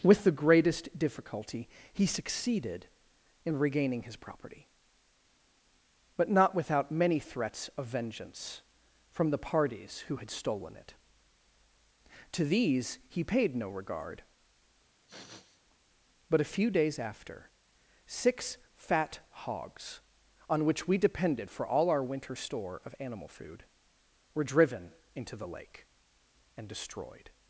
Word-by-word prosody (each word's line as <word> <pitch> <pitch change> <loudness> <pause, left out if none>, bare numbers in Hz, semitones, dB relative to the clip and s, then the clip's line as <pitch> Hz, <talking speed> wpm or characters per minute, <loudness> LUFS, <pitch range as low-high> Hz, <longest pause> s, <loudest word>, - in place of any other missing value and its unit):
With 205 +2 +10
the 190 - +8
greatest 165 +3 +5
difficulty 115 -7 -5 0.2
he 200 -1 +3
succeeded 225 +4 -2 0.6
in 160 -4 -1
regaining 140 -4 +1
his 115 -2 -12
property, - - -17 1.5
but 175 - +4
not 190 -2 +7
without 150 -4 +1
many 165 0 +4
threats 110 -5 -5
of 140 - -4
vengeance 115 -3 -7 0.5
from 170 -3 +1
the 145 - +1
parties 145 -6 -1
who - - -3
had - - -11
stolen - - -5
it. - - -20 1.4
To 170 - 0
these 160 - +2
he 170 - -2
paid 220 - +2
no 115 -5 -3
regard; 95 0 -8 2.1
but 160 -2 +5
a 150 - -2
few 205 +3 +3
days 155 -8 +2
after, 115 -4 -10 0.5
six 250 0 0 0.2
fat 160 -4 0
hogs, - - -9 0.5
on 155 -1 +3
which 160 +2 +1
we 190 +2 +5
depended 185 -5 +2
for - - -5
all 170 +3 +3
our 140 - +3
winter 135 0 -6
store 95 -7 -6
of - - -12
animal 125 -6 -9
food, - - -16 0.7
were 150 -1 0
driven 125 - +4 0.2
into - - -9
the - - -9
lake, - - -14 0.7
and - - -12
destroyed. - - -10
155 Hz, 125 wpm, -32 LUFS, 130-175 Hz, 2.1 s, With